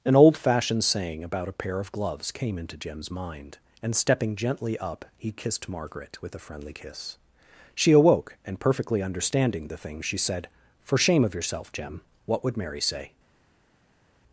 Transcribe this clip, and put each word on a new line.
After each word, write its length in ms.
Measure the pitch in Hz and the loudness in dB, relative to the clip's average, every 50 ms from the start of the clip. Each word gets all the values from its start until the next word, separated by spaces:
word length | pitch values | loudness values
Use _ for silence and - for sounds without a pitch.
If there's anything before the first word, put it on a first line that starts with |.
| _ | _
An 120 | 127 135 | 6 10
old 200 | 135 151 160 151 | 10 10 10 10
fashioned 480 | - - 131 120 123 - - 117 113 104 | 6 0 0 0 2 0 0 -2 0 2
saying 400 | - - 104 92 82 80 78 82 | 0 0 0 -4 -6 -6 -8 -8
about 260 | 85 98 95 90 92 | -6 -6 -4 -6 -6
a 40 | 90 | -8
pair 260 | - - 92 92 95 | -8 -6 -4 -4 -4
of 120 | 101 - | -6 -6
gloves 400 | - 104 104 92 78 69 - - | -6 -6 -4 -4 -6 -6 -8 -10
came 260 | - - 131 113 98 | -8 -6 -6 -4 -4
into 180 | 85 82 - - | -6 -8 -10 -12
Jem's 360 | 76 - 82 76 78 76 - | -12 -12 -10 -10 -10 -10 -8
mind, 480 | 90 92 92 87 78 73 71 73 - _ _ _ _ _ - | -8 -8 -8 -8 -10 -12 -16 -18 -20 _ _ _ _ _ -6
and 120 | 113 117 | -2 -2
stepping 400 | - - - 127 - 117 110 107 | 0 2 2 2 2 0 -4 -4
gently 400 | 98 117 123 135 - - 117 110 - | -4 -4 -4 -4 -4 -6 -6 -6 -6
up 260 | 95 87 78 _ - - _ | -6 -8 -8 _ -14 -20 _
he 160 | _ - 110 | _ -10 -10
kissed 380 | 107 - - 117 - - - - | -10 -6 -6 -6 -6 -6 -6 -8
Margaret 480 | 92 82 78 76 - 73 71 - - - | -10 -10 -10 -12 -12 -14 -14 -16 -16 -14
with 160 | - 85 - | -12 -12 -12
a 80 | 85 - | -12 -14
friendly 280 | - 78 73 73 76 | -14 -14 -12 -12 -12
kiss. 460 | 76 - - 76 - - - - - _ _ _ _ _ _ _ - - - - _ | -14 -14 -14 -14 -14 -12 -14 -14 -16 _ _ _ _ _ _ _ -20 -20 -20 -16 _
She 180 | - - 165 | 0 4 8
awoke, 440 | 151 147 147 170 139 87 - - - _ _ | 8 10 10 8 6 6 2 -8 -20 _ _
and 160 | - 95 - | -10 -10 0
perfectly 420 | - 135 127 - - - 117 101 | 0 0 2 2 0 -2 -2 -2
understanding 680 | 95 92 87 90 - - - 139 131 123 92 82 76 | -2 -2 -4 -2 -2 0 2 2 2 2 0 -4 -8
the 100 | 73 78 | -10 -12
thing, 240 | 76 - 80 76 78 | -10 -10 -12 -10 -8
she 160 | 80 - - | -8 -6 -2
said, 320 | 92 - - 95 90 85 - _ _ _ _ _ _ _ | 0 0 0 0 -2 -6 -10 _ _ _ _ _ _ _
"For 140 | - 139 | 0 0
shame 260 | 127 - - 180 156 120 | 2 4 4 6 6 4
of 100 | 101 90 | 2 0
yourself, 380 | 87 82 - 92 82 80 - | -4 -6 -6 -6 -8 -10 -10
Jem! 300 | - - 73 71 76 - _ _ _ _ _ | -12 -12 -10 -10 -12 -14 _ _ _ _ _
What 180 | - 110 - - | -4 -2 -2 -2
would 140 | 131 117 | -4 -4
Mary 240 | 113 92 78 71 73 | -4 -6 -6 -4 -4
say?" 320 | - - - 69 69 - _ _ _ _ _ _ _ _ _ _ _ _ _ _ _ _ _ _ _ _ _ _ _ _ | -4 -4 -4 -6 -12 -14 _ _ _ _ _ _ _ _ _ _ _ _ _ _ _ _ _ _ _ _ _ _ _ _